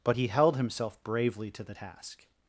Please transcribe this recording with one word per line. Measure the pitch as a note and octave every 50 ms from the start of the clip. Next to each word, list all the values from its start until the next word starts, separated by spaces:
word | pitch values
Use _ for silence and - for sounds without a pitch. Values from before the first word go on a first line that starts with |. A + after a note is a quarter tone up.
| _
But | B2 A#2+
he | B2 B2+ A2+
held | G2 C#3+ D3+ E3 D#3
himself | C3 B2+ A2+ - - A#2+ G#2+ - _ _
bravely | - A2 A#2 A#2+ A#2+ G2 G#2 A2 G#2
to | G2 - G#2+
the | -
task. | G2+ - G#2 F#2+ E2+ - - - - - - _ _ _ _